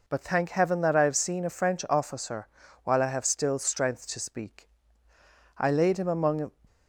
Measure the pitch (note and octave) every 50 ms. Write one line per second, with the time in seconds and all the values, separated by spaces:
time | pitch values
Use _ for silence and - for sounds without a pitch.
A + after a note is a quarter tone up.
0 | _ _ C#3+ C3+ - - F#3 F3 F3 E3+ - F#3+ F#3 E3+ F3+ F3 E3+ D#3+ D3+ D#3
1 | D3+ D3 C3+ - - - F3+ F3+ F3 E3+ - - F#3 F3+ F#3 F3 - - C#3+ D3+
2 | C#3+ - - B2 - - A#2+ A2 G#2 _ _ _ - - - _ _ - C3 C3
3 | C3 C3 C3+ C3 - - - - D3+ C#3+ C3+ C3 - - - - C3+ B2+ A#2+ -
4 | - - - A2 - - _ A#2+ A2 G2+ _ - _ _ _ _ _ _ _ _
5 | _ _ _ _ _ _ _ _ _ _ _ - - C#3 D3 D3 E3 F#3 F#3+ F#3
6 | F#3 F3+ E3+ E3 D#3+ D3+ D3+ D3+ D3+ B2+ _ _ _ _ _ _ _